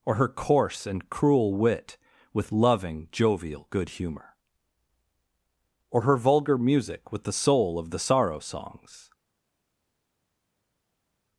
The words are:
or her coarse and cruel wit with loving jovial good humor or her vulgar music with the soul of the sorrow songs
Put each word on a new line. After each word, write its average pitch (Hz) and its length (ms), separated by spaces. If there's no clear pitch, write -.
or 120 100
her 123 120
coarse - 580
and 98 240
cruel 123 460
wit 107 420
with 104 180
loving 92 600
jovial 85 600
good 90 200
humor - 440
or 117 120
her 135 160
vulgar 139 400
music 123 520
with 104 120
the 104 100
soul 104 460
of 82 100
the 85 100
sorrow 104 400
songs - 720